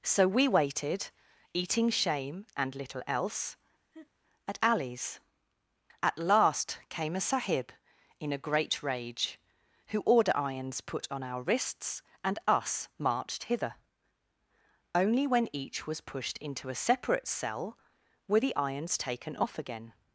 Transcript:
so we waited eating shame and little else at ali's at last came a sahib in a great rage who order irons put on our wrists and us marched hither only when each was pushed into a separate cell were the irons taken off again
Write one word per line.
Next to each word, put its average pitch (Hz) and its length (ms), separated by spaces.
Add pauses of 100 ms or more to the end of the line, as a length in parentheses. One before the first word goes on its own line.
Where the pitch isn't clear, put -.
so - 240
we 240 200
waited 160 640 (420)
eating 220 360
shame 160 560 (120)
and 139 180
little 135 300
else 143 500 (920)
at 202 160
ali's 151 580 (800)
at - 160
last 175 720
came 165 260
a 190 60
sahib 185 500 (500)
in 147 100
a 143 60
great 151 440
rage 123 600 (480)
who 214 160
order 233 300
irons 131 440
put - 320
on 135 120
our 127 200
wrists - 580 (220)
and 190 240
us - 500
marched 127 480
hither 135 300 (1200)
only 226 320
when 240 240
each - 340
was 156 160
pushed - 380
into 139 320
a 127 60
separate - 520
cell 127 500 (500)
were 208 120
the 262 160
irons 139 420
taken 127 400
off - 200
again 117 360 (220)